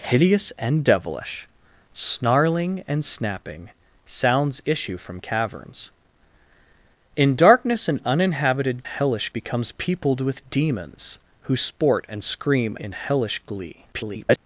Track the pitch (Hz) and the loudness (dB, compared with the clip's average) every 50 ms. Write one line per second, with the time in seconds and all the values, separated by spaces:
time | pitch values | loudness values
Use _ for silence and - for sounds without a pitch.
0 | - - 123 123 165 185 202 202 - - - - 113 117 147 160 139 - 104 92 | 0 2 4 4 6 4 4 2 0 -4 -6 -4 -2 0 0 2 4 4 4 4
1 | - 85 73 62 - - - - - _ _ _ _ _ _ _ _ _ _ - | 2 -6 -8 -8 -10 -12 -12 -14 -16 _ _ _ _ _ _ _ _ _ _ -8
2 | - - - - 127 117 123 139 156 165 165 170 175 180 190 185 - - 147 151 | -6 -6 -6 0 2 4 4 4 4 2 0 0 -2 -2 -4 -6 -4 -2 -2 -2
3 | 147 - - - 117 104 98 90 _ 80 78 82 87 - - _ _ _ _ _ | 0 -2 -2 -2 -2 -4 -4 -6 _ -12 -12 -12 -14 -18 -20 _ _ _ _ _
4 | _ - - - - 123 123 135 147 143 131 - _ 143 156 - - - 92 90 | _ -8 -4 2 2 4 4 4 2 0 -2 -4 _ -2 -2 -2 -4 -8 -8 -10
5 | - - 92 90 - - 110 110 113 104 - 73 - - - - - - _ _ | -10 -12 -12 -12 -8 -4 -2 -2 -2 -4 -6 -12 -16 -10 -10 -10 -10 -10 _ _
6 | _ _ _ _ _ _ _ _ _ _ _ _ _ _ _ _ _ _ _ _ | _ _ _ _ _ _ _ _ _ _ _ _ _ _ _ _ _ _ _ _
7 | _ _ _ - 139 139 131 127 160 190 240 254 - 240 240 220 - - 147 123 | _ _ _ 2 2 2 4 6 8 8 8 6 4 -2 -2 -2 0 -2 -2 -2
8 | - 120 131 165 185 190 160 139 151 131 131 135 135 131 123 123 - - - - | 0 0 0 2 2 0 0 0 0 0 0 0 -2 -2 -4 -4 -8 -12 -4 -2
9 | 143 139 120 104 - - - - _ - - 120 117 - - - - - 185 180 | 0 0 0 0 -4 -6 -6 -8 _ -4 -2 -2 -2 -2 -4 -4 -2 -2 -2 0
10 | - 143 135 127 131 135 131 - _ - - 135 151 160 131 98 85 71 - - | 0 0 0 2 0 -4 -4 -6 _ -2 0 0 2 2 0 -4 -6 -12 -10 -8
11 | - - - - _ _ _ _ _ - 131 123 - - - _ 160 143 117 95 | -8 -8 -8 -12 _ _ _ _ _ -2 0 0 0 -2 0 _ 2 4 4 2
12 | - - 107 104 - - - _ - 147 139 131 117 110 101 - 107 101 90 - | 0 -6 -10 -6 -4 -6 -6 _ 0 2 2 2 2 -2 -4 -6 -10 -10 -10 -10
13 | - - 143 139 117 104 - - _ - 107 101 90 82 - _ _ _ _ - | -4 -2 0 0 0 -2 -6 -10 _ -10 -10 -8 -8 -10 -14 _ _ _ _ -10
14 | 113 107 101 104 107 - - - _ | -10 -8 -10 -2 2 2 2 4 _